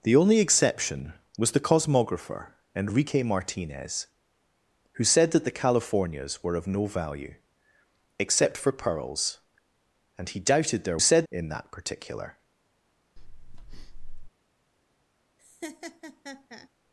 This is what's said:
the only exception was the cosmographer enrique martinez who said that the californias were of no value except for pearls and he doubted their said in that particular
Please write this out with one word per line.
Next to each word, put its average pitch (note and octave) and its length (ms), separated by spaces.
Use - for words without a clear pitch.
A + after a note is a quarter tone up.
the A2+ 120
only G3+ 240
exception D#2+ 720
was A2+ 140
the C#3+ 80
cosmographer C3 920
enrique A2+ 460
martinez F#2 880
who - 100
said E3 260
that E3 140
the - 140
californias F#2 840
were F2 120
of E2 100
no G2 220
value D2+ 480
except - 400
for - 140
pearls D2+ 680
and F2+ 120
he G#2 100
doubted C3 460
their F2 120
said D#3+ 320
in E2 200
that - 220
particular - 680